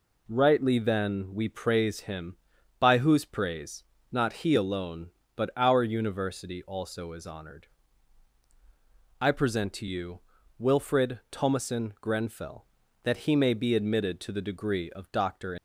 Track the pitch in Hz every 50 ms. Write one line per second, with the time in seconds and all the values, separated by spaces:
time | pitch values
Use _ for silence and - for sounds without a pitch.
0 | _ _ _ _ _ - 110 123 139 147 156 135 135 131 127 120 110 117 110 107
1 | 104 101 101 98 95 95 98 104 110 107 _ - - 117 113 113 110 107 95 -
2 | - - 98 92 85 87 98 _ _ _ _ _ _ _ _ _ 131 123 127 127
3 | 127 160 156 143 - _ - - 101 87 82 78 73 - - - _ _ _ _
4 | _ _ - 123 117 110 - - - 170 147 117 98 95 101 98 92 87 82 82
5 | 82 82 _ _ _ _ _ - 110 - - 123 123 127 131 127 120 110 110 113
6 | 110 107 92 95 95 95 87 - - 90 90 90 - - 95 95 90 - - 90
7 | 87 85 82 85 80 87 80 80 78 76 71 73 - _ _ _ _ _ _ _
8 | _ _ _ - - _ _ _ _ _ _ _ - - _ _ _ _ _ -
9 | _ _ _ _ 123 143 143 - 147 123 113 113 104 98 - - 110 95 92 90
10 | 87 87 87 92 _ _ _ _ _ _ _ - 113 127 139 143 - - 151 135
11 | 127 123 127 110 _ _ - - 143 135 135 127 - - 123 117 117 110 107 _
12 | - 110 110 110 113 113 - - 85 69 - - _ _ _ _ _ _ _ _
13 | _ 123 120 - - - 151 143 135 127 120 107 120 120 117 110 104 107 107 110
14 | 101 92 90 - - - 98 101 92 101 95 87 107 107 101 92 85 80 - 98
15 | 92 _ - 113 98 92 - _ - 95 87 87